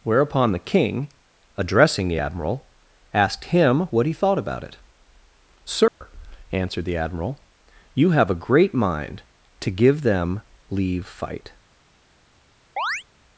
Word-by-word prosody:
Whereupon 130 0 +3
the 90 - -2
king, 145 - 0 0.5
addressing 95 -2 +4
the 85 -2 -1
admiral, 80 +3 -4 0.5
asked - - +1
him 165 -5 +4
what 115 +3 +2
he 160 - 0
thought 195 +5 +1
about 65 -1 -6
it. - - -15 0.9
'Sir,' - - +1 0.4
answered 90 -2 -3
the 90 -1 -3
admiral, 85 - -5 0.5
'you 155 +8 +5
have 145 -10 +4
a - - +2
great 140 - +4
mind 90 - -2 0.4
to - - -2
give 130 +10 +4
them 95 -3 0 0.3
leave 95 -2 -3
fight. - - -11
105 Hz, 120 wpm, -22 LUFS, 90-140 Hz, 0.9 s, you